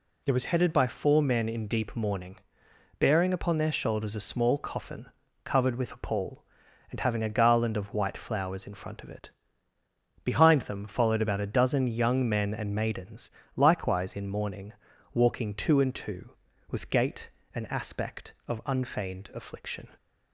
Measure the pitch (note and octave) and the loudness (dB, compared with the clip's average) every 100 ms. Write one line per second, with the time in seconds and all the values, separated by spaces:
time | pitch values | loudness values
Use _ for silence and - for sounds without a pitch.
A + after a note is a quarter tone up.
0 | _ _ - B2 - E3 F3 D#3 B2+ - | _ _ 0 0 2 2 4 4 0 0
1 | D3 D3+ C#3+ A#2+ A2+ A2+ G#2+ A2+ A2 A#2 | 4 4 4 0 0 -4 -2 -2 -2 -2
2 | G#2+ G2 F#2 F#2 _ _ _ _ _ _ | -2 -2 -6 -16 _ _ _ _ _ _
3 | C3+ D#3 F#3 F3+ - D#3+ D#3 - B2 G#2+ | 4 4 2 0 0 0 0 0 0 0
4 | G#2+ G#2+ - A#2+ A#2+ C#3 - - - G#2 | -2 -2 -2 2 2 2 -2 -8 -8 -12
5 | B2 _ _ _ - C3+ B2+ A#2+ B2 - | -12 _ _ _ 0 2 2 -2 -6 -6
6 | - G#2+ F#2 - _ _ _ _ _ A#2+ | -2 -2 -2 -10 _ _ _ _ _ -2
7 | B2+ A2+ A2+ G#2+ A#2 A#2 A#2 G#2 G2 G#2+ | -2 0 -2 4 6 6 2 -2 -4 -2
8 | G2 - - G#2+ F#2 F#2+ - G2+ G2+ G2 | -4 -4 -6 -4 -4 -6 -8 -10 -12 -12
9 | - - - _ _ _ _ _ _ _ | -14 -16 -18 _ _ _ _ _ _ _
10 | _ _ - A2 D#3+ D3+ - G2+ G2+ - | _ _ -4 6 8 6 2 -8 -6 0
11 | A2+ A2 G#2+ G2 G2+ B2 B2+ C#3 B2+ A2+ | 2 4 0 0 0 2 4 2 0 0
12 | A#2 C3 B2 G#2 G2+ G#2+ G#2 G#2 A2+ G#2+ | 0 2 2 0 0 -2 -2 0 -2 -2
13 | F2+ G#2+ - - _ - C#3+ E3+ B2 F2+ | -8 -12 -12 -12 _ 2 4 4 0 0
14 | F#2 G2+ G2+ G#2 G#2 G2 G2+ - _ _ | -2 -6 -4 -2 -4 -6 -14 -16 _ _
15 | _ A#2 A#2+ - G#2+ G2+ - C#3+ C3+ - | _ 2 2 2 -6 -2 2 4 2 -2
16 | - F#2 G#2 _ _ _ - A2+ - B2+ | -8 -10 -12 _ _ _ -8 -8 0 0
17 | B2 - - _ _ A#2+ A2+ C3 - - | 0 -4 -16 _ _ -8 -6 -4 -2 -4
18 | A2 - - _ - A2 - C3 B2 - | -6 -8 -16 _ -8 -6 -2 -2 -2 -4
19 | F#2+ F#2 G2 B2 - - - - - - | -6 -8 -10 -12 -10 -10 -10 -10 -12 -20
20 | _ _ _ | _ _ _